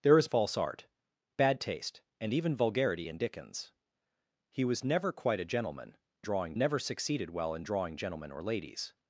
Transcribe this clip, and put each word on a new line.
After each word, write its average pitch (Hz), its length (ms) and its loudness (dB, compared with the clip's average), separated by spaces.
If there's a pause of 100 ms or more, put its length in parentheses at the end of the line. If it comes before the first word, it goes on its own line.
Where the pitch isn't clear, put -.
There 147 140 10
is - 140 4
false 110 300 2
art, 80 320 -2 (480)
bad 135 240 4
taste, - 440 -8 (180)
and 110 100 -4
even 160 240 0
vulgarity 110 540 2
in 80 80 -10
Dickens. 78 560 -8 (760)
He 131 140 0
was 123 200 0
never 170 260 0
quite 110 300 0
a 87 60 -4
gentleman, 78 500 -4 (240)
drawing 92 380 -2
never 139 220 2
succeeded 123 500 -4
well 82 240 -2
in 82 80 -6
drawing 90 340 -2
gentlemen 80 360 -6
or 71 100 -10
ladies. 92 520 -6 (160)